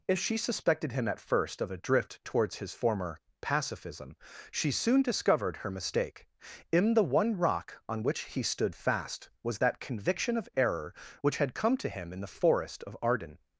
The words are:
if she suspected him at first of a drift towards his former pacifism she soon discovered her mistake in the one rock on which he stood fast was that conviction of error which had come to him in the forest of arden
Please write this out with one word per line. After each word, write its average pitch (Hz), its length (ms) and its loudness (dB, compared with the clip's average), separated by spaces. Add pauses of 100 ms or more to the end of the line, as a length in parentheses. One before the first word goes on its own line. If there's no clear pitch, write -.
if 190 100 2
she - 180 -2
suspected 160 580 0
him 120 140 0
at - 120 -2
first - 420 0
of 101 80 -2
a 92 80 -6
drift - 480 0
towards 113 300 2
his - 180 -6
former 95 460 0 (200)
pacifism 101 760 -4 (360)
she - 200 0
soon 262 320 2
discovered 131 540 2
her - 120 -4
mistake 95 580 -2 (440)
in 208 240 4
the 214 80 6
one 180 340 2
rock 120 500 0
on 110 140 -2
which 131 200 0
he - 200 -4
stood 107 340 0
fast - 540 -4 (140)
was 113 160 -4
that - 240 2
conviction 147 560 -2
of 214 180 -6
error 87 380 0 (280)
which 143 160 0
had 135 180 0
come 254 220 2
to 123 120 -4
him 87 240 -6
in 95 80 -8
the 101 80 -6
forest 110 560 2
of 104 180 -10
arden 98 360 -2 (220)